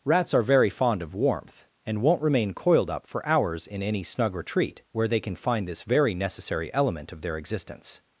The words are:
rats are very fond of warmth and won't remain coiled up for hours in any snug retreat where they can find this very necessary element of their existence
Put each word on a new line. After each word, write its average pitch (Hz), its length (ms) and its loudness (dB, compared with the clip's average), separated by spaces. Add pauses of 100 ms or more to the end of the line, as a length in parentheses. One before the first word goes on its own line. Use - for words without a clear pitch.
rats 165 300 2
are 131 80 6
very 117 300 6
fond 110 320 0
of 82 100 -8
warmth 104 540 -2 (180)
and 107 160 -2
won't 143 220 2
remain 120 320 2
coiled 131 340 2
up 78 160 -6
for - 180 -6
hours 104 440 0
in 98 160 -6
any 104 180 -2
snug 104 320 -2
retreat 92 480 -2 (100)
where 113 160 0
they 113 120 0
can - 160 -4
find 110 320 -2
this 87 160 -8
very 123 320 2
necessary 90 580 -4
element 98 380 -2
of 80 100 -12
their 80 160 -4
existence - 640 -8 (180)